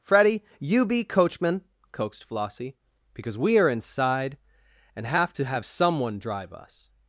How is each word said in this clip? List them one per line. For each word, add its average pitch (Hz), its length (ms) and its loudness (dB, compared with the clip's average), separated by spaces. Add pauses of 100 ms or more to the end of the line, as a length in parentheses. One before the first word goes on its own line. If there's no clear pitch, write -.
"Freddie, 202 420 4 (160)
you 202 240 2
be 233 200 0
coachman," 175 600 0 (280)
coaxed - 360 -8
Flossie, 110 480 -8 (380)
"because 104 240 -8
we 214 220 4
are 175 100 6
inside 131 680 -2 (560)
and 107 100 -10
have 170 280 -2
to - 120 -6
have 127 220 -6
someone 135 560 -2
drive 98 320 -8
us." - 400 -20 (180)